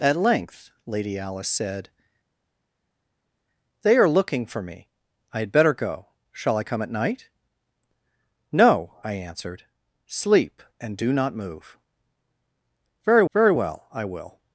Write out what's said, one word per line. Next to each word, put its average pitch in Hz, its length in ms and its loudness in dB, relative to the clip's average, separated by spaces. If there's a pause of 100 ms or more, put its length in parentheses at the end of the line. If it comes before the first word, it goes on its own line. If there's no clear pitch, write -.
At 143 160 2
length 180 540 -2 (160)
Lady 104 320 -4
Alice 95 280 -8
said: 98 420 -6 (1900)
"They 220 160 6
are 220 100 6
looking 151 380 2
for - 180 -8
me; 90 260 -14 (440)
I 113 80 -4
had 107 100 -6
better 151 220 4
go. 92 340 -6 (240)
Shall - 240 -2
I 107 80 -2
come 110 180 -6
at 110 160 -6
night?" 170 320 -4 (1200)
"No," 151 500 4
I 107 120 -6
answered. 87 500 -12 (400)
"Sleep, - 580 0 (160)
and 107 180 -10
do 117 140 -2
not 135 240 -2
move." 92 420 -12 (1300)
"Very 220 280 4
very 214 240 4
well, 90 360 -4
I 110 140 -8
will." 87 380 -12 (140)